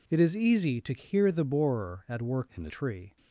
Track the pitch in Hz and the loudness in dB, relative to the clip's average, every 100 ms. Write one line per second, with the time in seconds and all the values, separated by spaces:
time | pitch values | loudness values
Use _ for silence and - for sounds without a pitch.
0 | _ 160 170 202 226 226 165 120 - 127 | _ 2 2 4 2 2 2 -2 -4 -8
1 | - 196 202 165 143 143 151 117 90 90 | -2 2 2 2 0 2 2 0 -4 -10
2 | - 117 117 131 120 - 78 - 135 95 | -10 -6 -4 -4 -6 -10 -10 -6 -6 -6
3 | 95 _ _ | -14 _ _